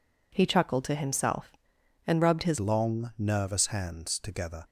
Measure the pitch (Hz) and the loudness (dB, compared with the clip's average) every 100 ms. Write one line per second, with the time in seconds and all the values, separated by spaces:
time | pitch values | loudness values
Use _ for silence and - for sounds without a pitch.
0 | _ _ _ - 185 185 165 131 135 147 | _ _ _ 0 4 4 2 -2 -2 -4
1 | 139 131 123 - - _ _ _ _ _ | -2 0 0 -2 -8 _ _ _ _ _
2 | - 165 165 165 175 143 110 110 113 113 | 0 4 4 4 0 0 2 2 2 -2
3 | 120 - 104 104 98 101 - 104 90 82 | -6 -2 0 0 0 0 0 -2 -6 -8
4 | 82 - - 87 85 80 - | -8 -6 -6 -8 -8 -10 -14